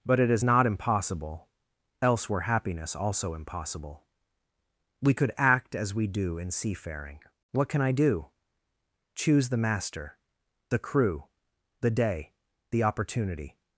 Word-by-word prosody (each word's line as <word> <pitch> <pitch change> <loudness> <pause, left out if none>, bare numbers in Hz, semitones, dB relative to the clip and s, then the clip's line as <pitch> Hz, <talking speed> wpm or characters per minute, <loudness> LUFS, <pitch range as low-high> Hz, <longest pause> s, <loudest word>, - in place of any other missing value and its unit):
But 130 +2 +4
it 125 -2 +5
is 120 +1 +3
not 125 +1 +6
impossible: 95 -7 -2 0.5
else 120 -4 +2
were 100 -2 -2
happiness 90 -8 -2
also 100 -4 -2
impossible. 80 -2 -9 1.0
We 140 +1 +5
could 140 +1 0
act 130 -3 +4
as 105 -2 -3
we 110 0 0
do 95 -4 -3
in 90 +2 -7
seafaring. 80 -8 -6 0.3
"What 140 +3 +1
can 150 -3 0
I 130 -1 +3
do?", 135 - +2 0.8
Choose 145 -5 +3
the 125 - -1
master, 110 -5 -3 0.5
the - - +1
crew, - - 0 0.6
the 120 - +2
day, 105 - -1 0.4
the 115 - +1
opportunity. 105 - -2
105 Hz, 135 wpm, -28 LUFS, 85-125 Hz, 1.0 s, not